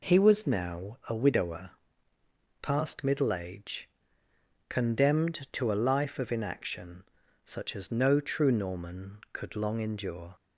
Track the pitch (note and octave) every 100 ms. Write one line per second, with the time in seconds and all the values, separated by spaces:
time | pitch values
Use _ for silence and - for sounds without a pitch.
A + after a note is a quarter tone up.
0 | - F3+ G3+ G#3 - G2+ F2 F2 G2 A#2+
1 | - A2+ C#3 A2+ F2 E2 F#2 _ _ _
2 | _ _ _ _ _ _ - C#3+ C#3+ -
3 | C3+ C#3 B2+ F2+ F2 G2+ - - - _
4 | _ _ _ _ _ _ _ - A#2+ A#2
5 | C#3 D3+ E3 D#3+ C3+ - A#2+ G#2 B2 C3+
6 | C#3+ - B2 A#2 G2+ - - - F2 F2
7 | - _ _ _ - - - G2+ F#2+ A#2
8 | C3 C#3+ C#3+ - D3 A#2 F#2+ F#2 E2+ F2+
9 | F#2+ G#2 - - F2 G#2 G#2+ A2+ A2 G#2
10 | G2 E2+ F2 F#2 _